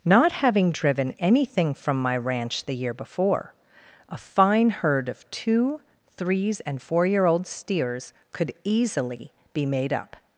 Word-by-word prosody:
Not 230 - +7
having 220 - +3
driven 140 -4 0
anything 190 - +2
from 135 -2 -2
my 125 0 +1
ranch 125 -1 -3
the 135 - -4
year 125 -1 -4
before, 185 +10 -2 0.6
a - - -9
fine 210 +4 +4
herd 145 -10 0
of 125 - -9
two, 240 +6 0 0.4
threes, 190 +3 -1
and 140 -3 -7
four 170 +7 +1
year 195 0 +3
old 170 +2 +2
steers 125 -10 -4 0.2
could 170 -3 -4
easily 190 - -2 0.2
be 150 -2 -1
made 135 0 -2
up. - - -4
170 Hz, 150 wpm, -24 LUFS, 135-205 Hz, 0.6 s, Not